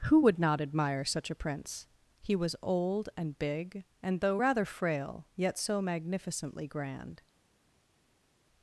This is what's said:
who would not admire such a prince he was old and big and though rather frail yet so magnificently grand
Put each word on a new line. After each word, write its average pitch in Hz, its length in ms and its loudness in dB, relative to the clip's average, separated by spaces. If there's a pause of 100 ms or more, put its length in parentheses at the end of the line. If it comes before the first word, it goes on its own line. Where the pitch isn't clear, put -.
who 311 160 8
would 202 180 8
not 156 220 2
admire 143 440 0
such - 240 -2
a 160 60 -4
prince - 540 -6 (340)
he 202 140 0
was 170 260 0
old 185 560 0
and 160 220 -4
big 170 440 -4 (200)
and 185 180 0
though 196 160 2
rather 233 300 2
frail 156 600 -2 (120)
yet 185 200 0
so 208 240 -2
magnificently 170 880 -4
grand 135 560 -8 (1400)